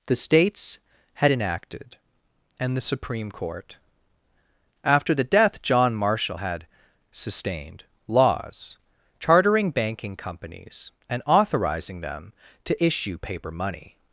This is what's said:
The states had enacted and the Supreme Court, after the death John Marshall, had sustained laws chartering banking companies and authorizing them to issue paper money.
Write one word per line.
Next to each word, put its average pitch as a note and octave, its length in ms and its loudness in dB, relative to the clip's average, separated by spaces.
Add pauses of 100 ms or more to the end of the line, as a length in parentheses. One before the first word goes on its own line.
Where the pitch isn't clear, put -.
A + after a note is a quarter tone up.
The B2+ 80 2
states - 640 2 (340)
had D3 180 2
enacted G2+ 680 -4 (600)
and B2+ 160 -2
the C3 60 0
Supreme A2+ 500 -4
Court, E2+ 460 -10 (1040)
after C#3+ 300 2
the C#3 100 2
death G3+ 380 4
John B2 320 2
Marshall, G#2 440 0
had F2 320 -6 (440)
sustained F2 760 -6 (220)
laws - 680 0 (440)
chartering G3 500 4
banking A2 460 -4
companies - 760 -12 (160)
and B2 180 -6
authorizing G2 760 2
them D2+ 340 -10 (320)
to - 180 2
issue G#2 340 -2
paper E2+ 340 -8
money. F2+ 440 -8 (160)